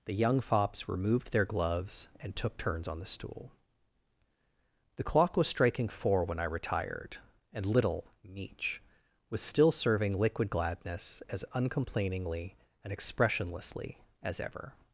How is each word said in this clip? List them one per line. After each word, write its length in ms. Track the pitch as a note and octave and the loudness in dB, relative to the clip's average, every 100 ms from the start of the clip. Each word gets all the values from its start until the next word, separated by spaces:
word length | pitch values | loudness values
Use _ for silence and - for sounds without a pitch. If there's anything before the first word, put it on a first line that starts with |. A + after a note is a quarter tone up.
The 80 | - | -4
young 280 | G2+ A2+ C3 | 0 2 2
fops 480 | - G#2+ G2+ - - | 2 2 2 -2 -2
removed 420 | F#2 G2+ B2 - | -2 2 0 2
their 140 | G#2+ | 0
gloves 600 | F#2+ G#2 E2+ F2 G2 - - - | 2 0 0 0 -2 -4 -6 -10
and 160 | G2 | -8
took 220 | - - - | -4 -4 -2
turns 300 | - E2 E2 | -4 -2 -4
on 120 | D#2+ | -6
the 60 | |
stool. 460 | F#2+ - - - A#2+ _ _ _ _ _ _ _ _ _ _ _ _ _ _ | -2 -2 -4 -12 -16 _ _ _ _ _ _ _ _ _ _ _ _ _ _
The 80 | - | -8
clock 340 | - D3+ F3 - | 2 4 4 2
was 100 | D#3+ | 2
striking 400 | - B2 - A2+ | 4 2 2 -4
four 360 | - A2 F#2+ | -2 2 2
when 160 | F2 E2 | 2 -2
I 60 | |
retired, 720 | E2 E2 - E2 - G1+ - - - _ _ | -2 -4 -2 -2 -2 -8 -10 -16 -20 _ _
and 140 | A2+ F#2+ | -6 2
little" 420 | A#2+ G#2+ E2 - _ | 2 2 -4 -10 _
Meech" 580 | F#2 F#2+ F#2+ - - - _ _ _ _ _ | -16 -12 -12 -8 -8 -8 _ _ _ _ _
was 120 | A2 | 4
still 280 | - - D#3+ | 4 8 6
serving 480 | - A#2+ G#2+ G#2 F#2+ | 6 4 2 2 2
liquid 300 | A2 - G#2+ | 0 0 -2
gladness 760 | F2 E2 E2+ F2 F2 - - - | 0 -2 -4 -8 -6 -4 -6 -6
as 160 | F#2+ - | -6 -4
uncomplainingly 1040 | B2+ B2+ - B2+ A2 F#2+ F#2 F2+ E2 F2 _ _ _ | -2 -2 -2 -2 -2 -2 -2 -4 -6 -8 _ _ _
and 120 | G2+ | -10
expressionlessly 1040 | G2 - - A#2 - F2+ E2+ - - - - _ _ | 0 0 4 2 2 -4 -6 -8 -8 -10 -12 _ _
as 180 | G2+ G#2+ | -6 -4
ever. 340 | - - - - _ | -6 -10 -14 -18 _